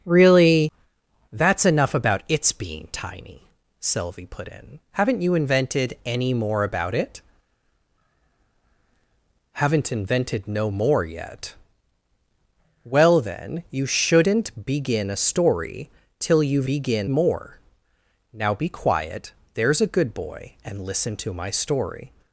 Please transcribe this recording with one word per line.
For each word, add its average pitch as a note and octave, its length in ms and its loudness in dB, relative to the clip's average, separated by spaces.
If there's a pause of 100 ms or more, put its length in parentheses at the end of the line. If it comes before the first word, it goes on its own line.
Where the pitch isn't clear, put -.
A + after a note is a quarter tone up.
Really E3+ 640 8 (600)
that's E3+ 340 0
enough D3+ 280 4
about A2+ 340 0
its - 240 0
being D#2 400 -12
tiny!" - 520 -12 (360)
Sylvie F2 460 -6
put - 220 -14
in." - 320 -18 (140)
Haven't G#3 280 2
you F3+ 140 2
invented C3+ 680 0
any B2+ 280 -2
more G#2+ 300 0
about F#2+ 320 -2
it?"" F3+ 260 -4 (2250)
Haven't D3 360 0
invented B2 560 -2
no G#2+ 240 -2
more G#2+ 320 0
yet."" E2 520 -12 (1300)
Well D#3 340 6
then, A#2 520 -6
you C3+ 140 -4
shouldn't E3 800 2
begin B2+ 460 -2
a G2+ 60 -4
story C#3 760 -2 (300)
till D#3+ 200 2
you've C#3 280 0
begin C3 460 -2
more! C#3 500 -2 (720)
Now G#2+ 220 0
be D#3 160 -2
quiet, E2+ 640 -4 (200)
there's C3+ 280 2
a G#3+ 40 4
good D#3+ 280 -2
boy, - 500 -12
and G2+ 160 -10
listen G2 380 -6
to G2 160 -8
my F2 160 -8
story." - 640 -6 (180)